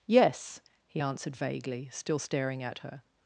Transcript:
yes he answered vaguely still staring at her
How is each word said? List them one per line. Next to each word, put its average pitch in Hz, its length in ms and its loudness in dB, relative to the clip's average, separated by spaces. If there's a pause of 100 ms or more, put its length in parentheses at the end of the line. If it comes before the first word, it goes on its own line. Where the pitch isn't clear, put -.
yes 208 560 4 (260)
he 156 140 -4
answered 139 380 -2
vaguely 131 540 -4
still - 280 -2
staring 131 440 -2
at 123 180 -8
her - 220 -12 (220)